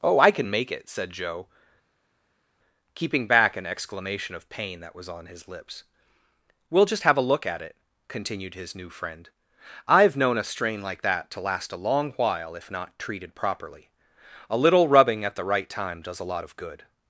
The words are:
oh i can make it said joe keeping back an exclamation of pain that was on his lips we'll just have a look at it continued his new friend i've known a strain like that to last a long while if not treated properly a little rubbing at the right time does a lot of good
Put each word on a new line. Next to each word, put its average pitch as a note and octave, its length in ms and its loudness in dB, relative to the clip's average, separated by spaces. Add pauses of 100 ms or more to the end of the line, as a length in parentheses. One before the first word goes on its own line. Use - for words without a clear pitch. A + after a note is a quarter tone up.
oh - 160 4
i F3+ 120 8
can B2 180 -4
make G#2+ 220 -2
it C#2+ 180 -10
said F#2 220 -8
joe F2 340 -8 (1500)
keeping C#3+ 320 -2
back A2+ 280 6
an F2+ 120 -8
exclamation F#2+ 680 -6
of - 160 -14
pain F#2 300 -10
that E2+ 160 -18
was F2+ 120 -14
on E2+ 200 -12
his F2 200 -18
lips - 360 -16 (880)
we'll F#3+ 140 6
just - 180 -6
have C#3+ 160 6
a B2+ 120 0
look D3 140 0
at E2+ 160 -6
it D#2+ 160 -14 (320)
continued F#2+ 460 -8
his F2+ 200 -12
new F2+ 140 -14
friend E2 400 -12 (580)
i've E3+ 300 6
known B2+ 220 2
a G#2 60 -4
strain A2 360 -4
like F#2+ 220 -10
that F#2 320 -2
to - 80 -10
last F#2+ 320 -4
a F2+ 100 -10
long C#3 300 0
while E2+ 420 -2
if E2+ 160 -14
not F#2 260 -10
treated F2+ 380 -10
properly E2 560 -6 (580)
a A2 80 -2
little E3 320 6
rubbing A#2+ 360 6
at G2+ 100 -2
the F#2 100 -6
right G2 240 0
time F2+ 320 -8
does F2+ 200 -10
a F2+ 100 -8
lot F2 140 -4
of - 160 -16
good D#2 260 -12 (260)